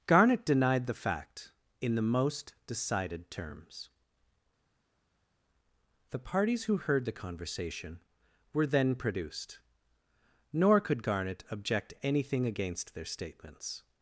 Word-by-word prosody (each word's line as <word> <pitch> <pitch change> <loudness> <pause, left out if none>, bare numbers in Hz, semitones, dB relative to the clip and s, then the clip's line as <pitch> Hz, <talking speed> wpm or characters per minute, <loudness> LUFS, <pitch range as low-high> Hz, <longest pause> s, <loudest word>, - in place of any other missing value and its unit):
Garnet 225 +8 +8
denied 130 -3 +4
the 120 - -1
fact - - -5 0.3
in 120 -2 0
the 115 - +1
most 130 +6 +1
decided 90 -7 -3
terms. - - -11 2.2
The 130 - -5
parties 205 - +1
who 215 -2 +3
heard 140 -6 +1
the 110 - -2
conversation 85 -3 -7 0.5
were 155 +1 +3
then 135 -2 +4
produced: 105 - -5 0.9
nor 195 +6 +7
could 150 - -2
Garnet 95 -3 -2
object 105 0 -2
anything 140 -2 +1
against 95 -6 -4
their - - -9
statements. - - -8
125 Hz, 110 wpm, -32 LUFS, 100-150 Hz, 2.2 s, Garnet